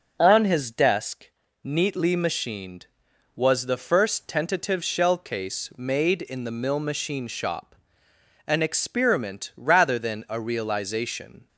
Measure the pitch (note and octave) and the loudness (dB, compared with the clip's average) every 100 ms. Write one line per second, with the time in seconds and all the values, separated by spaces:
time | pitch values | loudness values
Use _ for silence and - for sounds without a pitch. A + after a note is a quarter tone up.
0 | _ _ E3+ A3 G#3 E3 B2 - C#3 G#2 | _ _ 6 8 6 2 -2 2 4 4
1 | - - - _ _ _ C3+ D3+ G3 F#3 | -2 -14 -18 _ _ _ -4 0 0 2
2 | F3 F3 E3+ - B2 G#2 F#2+ F2+ - _ | 0 2 0 -2 -6 -8 -8 -12 -18 _
3 | _ _ _ - B2+ C3 B2 B2 - F3 | _ _ _ 0 2 2 0 -4 2 2
4 | A3 - - D#3 E3+ F#3 - F#3 - - | 2 -2 -4 -4 -2 -4 -2 -2 -2 0
5 | F3 F3+ - G#2 F#2+ - - - B2+ C3+ | 2 2 -2 -6 -4 -8 -10 -8 -2 0
6 | E3 F3+ - B2+ A#2 A#2 B2+ D3 D3 D3 | 2 0 -4 -6 -6 -4 -2 -2 -4 -6
7 | - C#3 A#2+ - G2 E2 _ _ _ _ | -6 -6 -6 -6 -4 -6 _ _ _ _
8 | _ _ _ _ - D#3+ D#3+ - - A#3+ | _ _ _ _ -4 0 0 -2 -4 -2
9 | B3+ F3 G#2+ G2 - - B2 F3+ D#3 A#2+ | 0 0 -2 -10 -14 -8 4 4 4 2
10 | A2+ G#2+ - A2+ A2+ A#2 A2 G#2 G2 A2 | -2 -6 -6 -6 -2 -4 -2 -4 -2 -4
11 | A#2 - - - _ | -4 -8 -12 -18 _